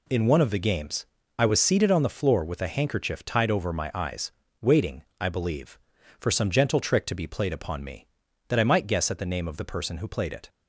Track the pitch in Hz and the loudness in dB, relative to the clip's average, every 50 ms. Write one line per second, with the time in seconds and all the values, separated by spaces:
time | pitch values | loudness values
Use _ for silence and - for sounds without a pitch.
0 | _ _ 131 117 110 113 139 170 151 113 104 98 87 107 95 80 76 73 - - | _ _ 0 2 4 6 6 6 4 4 2 0 0 0 0 0 -4 -6 -8 -10
1 | - _ _ _ _ _ _ - 120 110 107 - - - 185 196 214 196 190 165 | -10 _ _ _ _ _ _ 2 2 4 4 2 2 2 4 4 4 4 4 4
2 | 143 110 - - - 139 123 95 78 82 90 - 92 90 - 139 147 139 - - | 4 2 -2 2 4 4 4 4 2 -2 -4 -4 -4 -4 -2 -2 -2 -2 -2 -4
3 | - - - - - - - 120 113 110 107 101 85 87 82 80 76 76 - 95 | -4 -4 -6 -6 -8 -2 0 0 2 2 0 0 0 -2 -4 -4 -6 -6 -4 -6
4 | 85 69 55 - - - _ _ _ _ _ _ - 113 151 160 101 76 64 67 | -6 -6 -6 -8 -10 -12 _ _ _ _ _ _ 2 4 4 4 2 0 -8 -10
5 | - _ _ _ - 92 85 92 87 87 78 69 64 - - _ _ _ _ _ | -18 _ _ _ -4 -2 -2 -2 -2 -2 -4 -4 -8 -14 -20 _ _ _ _ _
6 | _ - - _ - - - - 110 98 87 127 139 131 - 139 - - - 107 | _ -20 -20 _ -2 -2 0 0 0 2 2 2 2 2 0 -2 0 0 0 0
7 | - - 101 87 82 76 - - 107 92 80 73 - - 80 71 69 69 64 - | 0 -2 -6 -6 -6 -8 -4 -4 -4 -4 -4 -6 -6 -8 -6 -6 -6 -10 -12 -14
8 | _ _ _ _ _ _ _ _ _ _ 123 117 110 120 151 175 - 104 110 90 | _ _ _ _ _ _ _ _ _ _ 0 2 4 4 2 2 2 0 0 0
9 | - - - - 92 90 90 90 85 85 76 - - - - 90 85 - 87 76 | 0 -2 -4 -4 -4 -4 -2 -2 -4 -4 -6 -8 -8 -6 -6 -6 -6 -6 -8 -8
10 | - - - - 95 78 - - - - _ _ _ | -8 -8 -4 -4 -4 -4 -6 -10 -14 -20 _ _ _